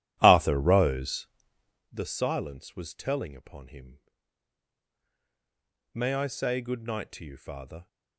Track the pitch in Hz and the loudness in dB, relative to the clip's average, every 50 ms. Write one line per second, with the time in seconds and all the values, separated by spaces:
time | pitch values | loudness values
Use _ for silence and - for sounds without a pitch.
0 | _ _ _ _ 107 104 92 85 - 80 73 71 69 82 95 98 87 71 67 65 | _ _ _ _ 10 10 10 10 6 2 0 2 4 6 6 6 6 4 0 -2
1 | 67 - - - - _ _ _ _ _ _ _ _ _ _ _ _ _ - 107 | -6 -8 -10 -10 -12 _ _ _ _ _ _ _ _ _ _ _ _ _ -10 -10
2 | 104 - - - 127 131 160 147 95 73 69 - - - - - 85 - - - | -8 -8 -4 -4 -2 -2 -2 -4 -6 -8 -10 -12 -16 -16 -12 -12 -12 -12 -14 -10
3 | - 131 139 143 101 76 69 65 - - - 71 67 67 67 69 65 64 65 - | -6 -6 -4 -4 -6 -10 -12 -16 -18 -16 -18 -18 -16 -16 -16 -16 -16 -18 -20 -20
4 | _ _ _ _ _ _ _ _ _ _ _ _ _ _ _ _ _ _ _ _ | _ _ _ _ _ _ _ _ _ _ _ _ _ _ _ _ _ _ _ _
5 | _ _ _ _ _ _ _ _ _ _ _ _ _ _ _ _ _ _ _ 117 | _ _ _ _ _ _ _ _ _ _ _ _ _ _ _ _ _ _ _ -4
6 | 120 131 135 135 143 135 - - 139 123 123 127 123 120 127 120 113 113 110 107 | -2 -2 -2 -2 -4 -6 -6 -4 -4 -2 -2 -4 -4 -6 -8 -6 -6 -6 -6 -6
7 | 82 - - - 85 73 69 - - 80 73 69 67 67 78 85 87 _ _ _ | -8 -10 -12 -14 -14 -14 -14 -14 -12 -12 -12 -12 -12 -12 -14 -16 -16 _ _ _
8 | _ _ _ | _ _ _